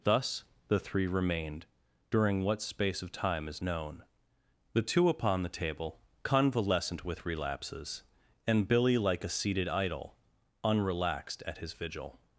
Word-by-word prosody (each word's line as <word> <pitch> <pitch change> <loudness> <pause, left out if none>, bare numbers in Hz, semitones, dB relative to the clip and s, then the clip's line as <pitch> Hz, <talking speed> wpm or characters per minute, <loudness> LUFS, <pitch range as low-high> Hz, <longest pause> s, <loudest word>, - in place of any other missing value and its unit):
Thus - - +3 0.2
the - - +4
three 95 -2 -1
remained, 85 -4 -1 0.4
during 105 -3 +3
what 105 +2 +1
space 100 -3 -1
of 90 -1 -9
time 85 -6 -1
is 75 0 -8
known: 80 -4 -4 0.7
the 115 - +3
two 175 +11 +5
upon 100 - +2
the 90 - -2
table, 80 -2 -5 0.2
convalescent 120 -10 +3
with - - -6
relapses, 75 -5 -4 0.4
and 110 -4 +4
Billy 120 +1 +6
like 95 -5 +1
a - - -2
seated 95 0 0
idol, 95 -4 -2 0.5
unrelaxed 95 -5 0
at - - -6
his - - -7
vigil. - - -8
95 Hz, 140 wpm, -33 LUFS, 85-110 Hz, 0.7 s, Billy